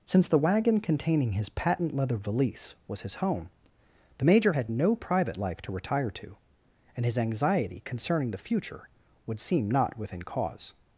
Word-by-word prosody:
Since 185 -1 +6
the 160 - +5
wagon 215 +8 +3
containing 155 - +1
his 105 +1 -2
patent 170 -3 -1
leather 135 -3 0
valise 110 +5 -2
was - - -6
his - - -6
home, - - -3 0.7
the 130 - -2
Major 205 +5 +7
had 130 -8 -2
no 150 - +2
private 185 - -1
life 95 -1 -5
to 105 - -8
retire 110 +7 -2
to, - - -12 0.6
and 120 - -3
his 120 0 +1
anxiety 115 - 0
concerning 130 +2 +1
the - - -7
future 220 -4 -5 0.4
would 110 -1 -3
seem 135 - +3
not 130 0 +2
within 95 -5 -8
cause. - - -4
135 Hz, 170 wpm, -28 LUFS, 110-175 Hz, 0.7 s, Major